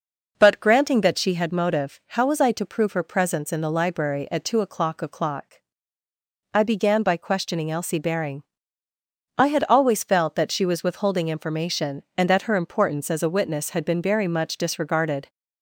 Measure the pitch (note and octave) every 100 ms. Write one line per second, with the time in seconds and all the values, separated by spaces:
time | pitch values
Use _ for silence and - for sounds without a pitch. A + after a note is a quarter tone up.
0 | _ _ _ _ G#3 - G#3 A#3+ C#4+ B3+
1 | F#3 - F#3+ F3 E3 F3 F3 D#3 C#3+ -
2 | _ - C4 D4+ C4 A3 G3+ - G#3+ F3+
3 | E3 G3 F#3 D#3+ D3 D#3+ D#3 D#3+ F3 E3+
4 | D3 C#3+ C#3 E3 - A3+ G3 - D#3+ D#3+
5 | D#3 - D#3+ C#3 _ _ _ _ _ _
6 | _ _ _ _ _ G#3 G#3+ G#3 G#3 G#3+
7 | G3 E3+ - F#3+ - E3+ D#3 D#3+ F3 E3
8 | E3 E3 D3+ C#3 _ _ _ _ _ _
9 | _ _ _ - C#4+ D4 - B3 C4 G#3+
10 | - F#3 D#3+ - D#3+ - F#3 E3+ F3+ -
11 | G3+ F3+ D#3+ D#3 D#3+ D#3 F3 - D3 C#3
12 | _ - F#3 F#3+ - G3+ E3+ - F#3+ D3
13 | - D#3+ E3 F#3+ F#3+ D3+ - F3 D#3 E3+
14 | F3+ G#3+ F#3 E3 D#3+ - E3 - D3+ D#3+
15 | D#3+ C#3 - _ _ _